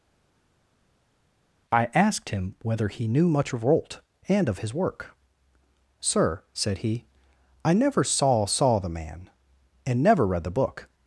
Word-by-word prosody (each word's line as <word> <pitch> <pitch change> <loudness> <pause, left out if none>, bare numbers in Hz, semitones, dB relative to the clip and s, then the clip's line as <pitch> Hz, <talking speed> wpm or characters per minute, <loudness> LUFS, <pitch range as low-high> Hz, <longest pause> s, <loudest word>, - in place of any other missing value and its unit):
I 115 0 +4
asked 205 +2 +2
him 95 -1 -6
whether 115 -2 -2
he 115 +3 -6
knew 150 +10 +3
much 145 -3 0
of 125 -3 -5
Rolt, 150 +7 +1 0.3
and 190 -2 +2
of 95 -2 -3
his 110 0 -7
work. - - -5 0.9
'Sir, - - +1
(said 100 -2 -2
he) 115 0 -4 0.6
I 160 +2 +3
never 255 - +3
saw 125 -5 +3
saw 115 +1 +3
the 95 - -7
man, 85 +3 -12 0.6
and 125 0 0
never 225 - +5
read 90 -3 -2
the 90 - -6
book. - - -3
115 Hz, 145 wpm, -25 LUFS, 100-155 Hz, 0.9 s, never